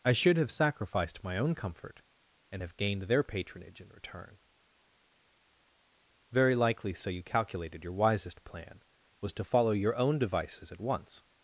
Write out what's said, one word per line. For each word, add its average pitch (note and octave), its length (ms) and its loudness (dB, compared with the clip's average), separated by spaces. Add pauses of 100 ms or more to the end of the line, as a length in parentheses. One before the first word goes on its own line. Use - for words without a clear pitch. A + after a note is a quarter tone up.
I B2+ 100 6
should F3 240 6
have D3+ 140 0
sacrificed G#2 720 0
my F#2 140 -2
own D3 180 2
comfort - 460 -10 (500)
and F#2+ 120 -6
have F2 160 -8
gained G2+ 260 0
their A#2+ 200 2
patronage - 580 -8
in F#2 80 -18
return." - 500 -16 (1900)
"Very C3 240 4
likely A#2 380 2
so - 160 -6
you F2+ 140 -4
calculated E2+ 600 -4
your F2 100 -8
wisest G#2+ 520 0
plan - 380 -16 (380)
was G2+ 120 -6
to G#2 120 -6
follow A#2 260 4
your G#2 240 2
own C#3 240 2
devices F2+ 520 -2
at F#2 100 -14
once?" A2 420 -6 (200)